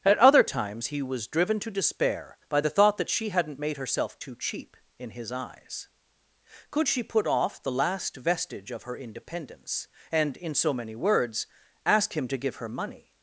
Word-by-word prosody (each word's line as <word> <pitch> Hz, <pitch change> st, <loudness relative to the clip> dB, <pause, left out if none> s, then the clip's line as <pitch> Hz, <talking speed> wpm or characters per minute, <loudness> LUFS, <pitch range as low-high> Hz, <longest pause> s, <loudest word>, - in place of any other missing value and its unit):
At 200 Hz, +1 st, +7 dB
other 265 Hz, +5 st, +10 dB
times 105 Hz, +4 st, -3 dB
he 145 Hz, 0 st, -4 dB
was 130 Hz, -5 st, -4 dB
driven 180 Hz, +7 st, +2 dB
to 225 Hz, -, -5 dB
despair 195 Hz, -7 st, 0 dB
by 145 Hz, -, +3 dB
the 150 Hz, +1 st, +2 dB
thought 205 Hz, +5 st, +6 dB
that -, -, -2 dB
she 220 Hz, -1 st, +1 dB
hadn't 155 Hz, -6 st, -1 dB
made 150 Hz, 0 st, -2 dB
herself 135 Hz, -2 st, -2 dB
too -, -, -10 dB
cheap -, -, -5 dB, 0.2 s
in 125 Hz, -2 st, -9 dB
his 120 Hz, 0 st, -8 dB
eyes. 125 Hz, +1 st, -8 dB, 0.8 s
Could 300 Hz, 0 st, +1 dB
she 250 Hz, -, +3 dB
put 220 Hz, -1 st, +1 dB
off 205 Hz, -, +1 dB
the -, -, -2 dB
last 165 Hz, +9 st, 0 dB
vestige 165 Hz, -, -2 dB
of -, -, -8 dB
her 125 Hz, 0 st, -6 dB
independence, 135 Hz, +6 st, -7 dB, 0.2 s
and, 155 Hz, -4 st, +1 dB
in 165 Hz, -4 st, -6 dB
so 150 Hz, 0 st, +4 dB
many 115 Hz, -3 st, -6 dB
words, 120 Hz, -, +1 dB, 0.4 s
ask 210 Hz, -4 st, +4 dB
him 135 Hz, -5 st, -1 dB
to 135 Hz, +1 st, -2 dB
give 135 Hz, +1 st, -3 dB
her 115 Hz, -, -7 dB
money? 110 Hz, -, -8 dB
150 Hz, 190 wpm, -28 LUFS, 125-195 Hz, 0.8 s, other